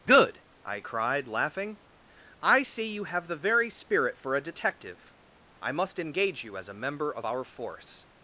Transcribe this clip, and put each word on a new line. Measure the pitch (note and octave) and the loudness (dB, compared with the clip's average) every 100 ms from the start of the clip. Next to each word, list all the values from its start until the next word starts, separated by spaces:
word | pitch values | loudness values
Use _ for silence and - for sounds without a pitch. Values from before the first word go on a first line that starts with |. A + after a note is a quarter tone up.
| - | 10
"Good;" | C4 D3 - - - | 8 8 0 -20 -16
I | - G#2 | -8 -8
cried, | - A2+ A#2 C#3 B2 | -4 -2 2 0 0
laughing, | A2 D3 F#3+ G#3 G#3+ - - - - - - | 0 0 -2 -8 -10 -20 -20 -20 -20 -20 -4
"I | E3 B3+ | 4 4
see | C#4 - A3 | 2 -4 -4
you | G#3 G3 | -4 -4
have | F3 E3+ | -4 -4
the | D#3+ | -2
very | F3+ A#3 A#3 | 2 2 2
spirit | - - F#3+ B2+ - | -6 0 2 2 -2
for | C3+ C#3 | -2 -2
a | D3 | -2
detective. | - G#3+ - G2 F2 - - - - - - | -2 -4 -4 -16 -16 -20 -20 -20 -20 -20 -8
I | A#2+ | -4
must | D3 F#3 - | -2 -2 -2
engage | D#3+ D3+ G3 D#3+ | -4 0 0 -2
you | A2 F#2+ | -8 -8
as | F#2+ | -8
a | G2+ | -6
member | C3 D3 D3+ | -6 -2 -4
of | A2+ | -2
our | A2 B2+ | -4 -4
force." | B2+ - A2+ E2 - - - - | -6 -8 -8 -8 -14 -16 -18 -20